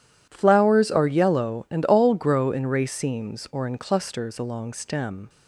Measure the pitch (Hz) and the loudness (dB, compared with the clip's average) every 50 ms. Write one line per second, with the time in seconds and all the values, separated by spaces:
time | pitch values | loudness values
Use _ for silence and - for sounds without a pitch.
0 | _ _ _ _ _ _ - - - 196 196 202 208 214 214 220 220 - - 160 | _ _ _ _ _ _ -8 2 4 6 6 6 6 6 4 4 2 2 2 0
1 | 151 147 139 160 180 190 170 131 117 113 113 117 - _ 165 165 156 - 208 214 | 0 2 2 2 2 2 2 0 -2 -4 -6 -8 -8 _ -4 -4 2 4 4 6
2 | 233 247 233 175 - 147 147 135 131 135 - 135 131 131 135 135 135 131 - - | 6 4 2 2 0 0 2 2 2 0 -2 -2 -2 -2 0 -2 -2 -4 -4 -6
3 | - 139 123 113 110 104 107 110 - - - 139 131 123 123 123 - - 196 185 | -6 -4 -4 -6 -8 -8 -10 -12 -14 -10 -8 -6 -6 -6 -6 -8 -2 -2 -2 -2
4 | - - - 123 117 113 - - 120 120 117 117 113 117 117 - - - 151 147 | -2 -6 -8 -8 -8 -8 -8 -8 -8 -8 -6 -8 -8 -10 -10 -12 -10 -6 -6 -4
5 | 131 110 95 95 101 - _ _ _ | -4 -6 -8 -10 -14 -18 _ _ _